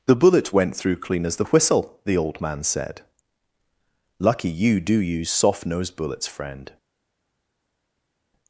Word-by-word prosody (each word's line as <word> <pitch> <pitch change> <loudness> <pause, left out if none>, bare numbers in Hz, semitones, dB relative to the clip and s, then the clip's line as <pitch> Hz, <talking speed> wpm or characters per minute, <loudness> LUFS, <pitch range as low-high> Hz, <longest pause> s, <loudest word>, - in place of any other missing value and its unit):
"The 130 - +7
bullet 180 +9 +5
went 95 -2 +1
through 95 -2 -2
clean 85 -1 -4
as 85 - -3
the 105 - -1
whistle," 160 +8 +3
the 95 -3 0
old 80 -3 -4
man 75 -2 -6
said. - - -3 1.2
"Lucky 90 - +1
you 100 +6 +1
do 105 +5 +1
use 85 -4 -3
soft - - +2
nosed 90 +1 -5
bullets, 80 -3 -6
friend." 70 -2 -12
90 Hz, 140 wpm, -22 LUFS, 80-105 Hz, 1.2 s, The